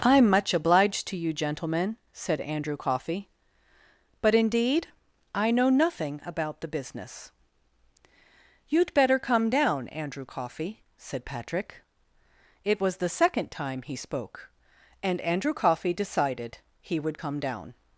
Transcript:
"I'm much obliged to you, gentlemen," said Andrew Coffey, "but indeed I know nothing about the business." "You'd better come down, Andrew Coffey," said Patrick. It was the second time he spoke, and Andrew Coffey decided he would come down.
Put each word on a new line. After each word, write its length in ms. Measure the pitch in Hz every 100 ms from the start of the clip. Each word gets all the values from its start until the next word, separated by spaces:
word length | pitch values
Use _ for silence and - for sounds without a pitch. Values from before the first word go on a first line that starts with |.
"I'm 240 | 240 277 220
much 240 | 190 -
obliged 500 | 170 160 175 202 - -
to 80 | 185
you, 140 | 165
gentlemen," 640 | 151 147 151 160 160 190 226 _
said 300 | - - 151
Andrew 340 | - 151 147
Coffey, 540 | 147 139 127 - 185 196 _ _ _ _ _ _ _ _ _
"but 140 | 220
indeed 540 | 226 220 233 240 302 - _ _ _ _
I 160 | 196 220
know 180 | 240 254
nothing 520 | 262 320 - 151 147
about 360 | - 165 156 -
the 60 | 156
business." 640 | 147 131 117 117 - - _ _ _ _ _ _ _ _ _ _ _ _ _ _
"You'd 280 | 320 349
better 240 | 294 262 262
come 320 | - 233 226
down, 360 | 254 262 143 120
Andrew 360 | 151 147 139
Coffey," 560 | 131 - 127 - 170 220 _ _
said 260 | - 131
Patrick. 600 | - 131 - 170 - - _ _ _ _ _ _ _ _
It 180 | 202 208
was 160 | 196 175
the 120 | 175
second 420 | - 359 - -
time 320 | - 143 131
he 120 | 127
spoke, 540 | 135 - 139 107 - - _ _ _ _ _
and 180 | 190 180
Andrew 320 | 170 180 277
Coffey 400 | - 180 165 180
decided 640 | 175 202 - 139 123 117 - _ _
he 200 | - 160
would 200 | 156 -
come 240 | 156 143
down. 340 | 139 113 80 - _